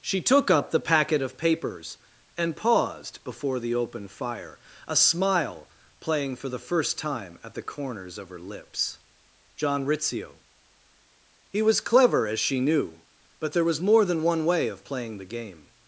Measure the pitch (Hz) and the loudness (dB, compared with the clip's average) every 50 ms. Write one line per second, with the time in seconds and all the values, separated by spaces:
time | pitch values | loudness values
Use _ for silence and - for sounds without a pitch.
0 | - - - 190 - - 254 285 - - 175 147 - - - 156 - - 165 156 | -2 -2 -2 0 4 6 6 6 6 6 4 4 4 2 0 0 2 4 4 4
1 | 147 - 156 143 135 123 - - 160 165 165 165 - 120 95 85 82 - - _ | 4 2 0 0 0 -2 -6 -2 0 0 2 2 -2 -6 -6 -8 -12 -14 -16 _
2 | _ _ _ _ _ _ _ - 170 170 156 - - 226 240 190 131 101 85 76 | _ _ _ _ _ _ _ -4 -4 -4 -4 0 2 4 4 4 4 0 -4 -10
3 | 73 - - - _ 131 120 - - 139 131 127 117 117 120 120 120 113 - 113 | -12 -14 -16 -10 _ -10 -8 -4 -2 -2 -2 -2 -2 -2 0 0 -2 -2 -6 -10
4 | 101 95 - - 131 123 120 104 90 80 76 _ _ - - - - - - - | -10 -12 -10 -8 -6 -6 -6 -8 -10 -12 -16 _ _ -20 -20 -18 -8 -2 2 2
5 | - - - 170 190 196 190 175 143 110 90 80 73 - - _ - _ _ _ | 2 2 2 2 0 2 2 0 0 -2 -6 -10 -16 -18 -20 _ -20 _ _ _
6 | - 156 160 147 139 135 127 - - 135 120 123 - - 175 170 143 - - - | -2 -2 0 0 0 -2 -6 -6 -6 -6 -6 -6 -4 -2 0 0 0 0 -4 -4
7 | - 151 139 117 101 90 85 - - 113 - 120 - - - - 143 131 117 101 | -4 -4 -4 -6 -8 -10 -14 -14 -16 -10 -10 -10 -10 -8 -8 -6 -6 -6 -6 -8
8 | 92 90 87 104 98 87 92 85 87 98 107 92 80 - - - - - - - | -10 -10 -10 -12 -12 -10 -12 -12 -10 -10 -10 -12 -14 -12 -6 -4 -4 -4 -6 -12
9 | _ _ _ _ _ _ _ _ _ _ _ - 151 143 143 139 135 135 151 147 | _ _ _ _ _ _ _ _ _ _ _ -2 -2 0 0 0 0 0 0 0
10 | - - 131 110 90 76 71 - _ _ _ _ _ _ _ _ _ _ _ _ | 0 -4 -4 -4 -8 -8 -16 -20 _ _ _ _ _ _ _ _ _ _ _ _
11 | _ _ _ _ _ _ _ _ _ _ - 208 220 220 214 - - - 220 254 | _ _ _ _ _ _ _ _ _ _ -2 2 4 4 4 2 2 4 6 6
12 | 262 214 156 131 113 104 113 110 - - 139 127 127 143 160 151 107 85 80 - | 6 6 4 2 2 0 -2 -2 -2 0 0 2 2 2 2 2 0 -2 -8 -18
13 | _ _ _ _ _ _ _ _ 160 151 - 175 165 170 160 139 175 202 220 226 | _ _ _ _ _ _ _ _ -8 -2 0 0 2 2 0 0 2 4 6 6
14 | 208 175 175 160 156 170 165 165 156 165 180 170 135 113 101 - - - 139 127 | 4 4 0 0 2 2 0 2 2 2 2 2 0 -2 -4 -6 -10 -8 -6 -6
15 | 120 113 110 98 98 92 113 117 117 104 87 78 73 76 _ _ _ | -6 -6 -8 -10 -10 -8 -8 -8 -8 -10 -14 -16 -20 -20 _ _ _